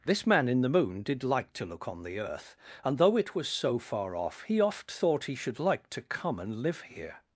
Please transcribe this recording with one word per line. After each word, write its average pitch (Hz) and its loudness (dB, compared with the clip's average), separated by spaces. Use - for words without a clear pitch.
This 202 0
man 175 6
in 127 4
the 127 2
moon 107 2
did 135 -2
like 127 0
to 113 -6
look 85 -8
on 87 -8
the 90 -6
earth, 78 -8
and 135 0
though 196 6
it 202 -2
was 170 -2
so 120 0
far 98 -4
off, 87 -4
he 220 0
oft - 0
thought 160 2
he 139 -6
should 123 -6
like 165 0
to 127 -8
come 131 -4
and 107 -6
live 160 -2
here. - -12